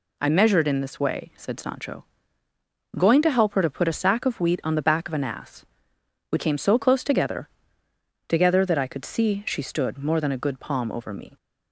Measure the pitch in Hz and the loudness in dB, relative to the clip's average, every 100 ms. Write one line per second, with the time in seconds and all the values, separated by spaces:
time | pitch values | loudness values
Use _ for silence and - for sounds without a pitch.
0 | _ _ 147 160 220 190 147 139 139 - | _ _ 0 2 4 4 2 -2 -4 -2
1 | 143 - - _ - 127 - - - - | -2 -2 -10 _ -10 -8 -8 -8 -10 -10
2 | - _ _ _ _ _ _ _ _ - | -16 _ _ _ _ _ _ _ _ 2
3 | 190 269 311 247 214 196 165 - 165 - | 4 6 4 2 2 2 -2 0 -2 2
4 | 190 233 262 - 170 175 156 156 151 160 | 0 2 -2 0 0 0 0 0 2 0
5 | - 156 131 - - - _ _ _ _ | -2 -4 -4 -6 -12 -20 _ _ _ _
6 | _ _ _ 156 160 147 - 240 - 262 | _ _ _ -2 0 0 2 4 4 2
7 | - 233 135 90 156 _ _ _ _ _ | 2 0 0 -4 -10 _ _ _ _ _
8 | _ _ _ 160 180 185 185 147 131 135 | _ _ _ 2 4 4 2 0 0 -6
9 | - - 220 202 202 - 135 - 123 131 | -6 -2 0 0 -4 -6 -6 -2 -2 -2
10 | 147 160 147 131 143 135 - 139 117 120 | -2 0 0 -2 -4 -6 -4 -2 -2 -6
11 | 113 98 - - _ _ _ | -6 -10 -10 -20 _ _ _